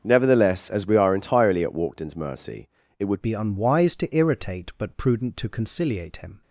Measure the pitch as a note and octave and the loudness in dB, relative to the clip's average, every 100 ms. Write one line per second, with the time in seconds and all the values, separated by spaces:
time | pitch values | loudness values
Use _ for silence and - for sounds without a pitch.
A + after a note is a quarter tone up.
0 | G#2+ B2 C3 B2 G2 F#2 - G2+ F#2 G#2+ | 4 4 6 6 4 2 -2 -4 2 4
1 | G2 G2 - B2 A2 F2+ E2 D#2 E2 - | 4 2 0 2 4 2 -2 -2 -4 -4
2 | D#2 D#2+ D2+ C2 - A1 - _ _ _ | -10 -8 -8 -8 -10 -12 -16 _ _ _
3 | G2+ G2 A2+ G#2+ A2 G2 A#2 D3+ F3 - | -4 -2 -2 -2 -4 0 0 2 2 0
4 | F3+ D#3 D#3+ C3+ - F#2 - _ G#2+ - | 0 0 0 0 -4 -8 -12 _ -8 -2
5 | C3 A#2 B2 - A2 - A2 - E3 G2 | 0 0 -2 -6 -6 -4 0 0 0 -4
6 | E2 - F2 G2 _ | -8 -14 -16 -18 _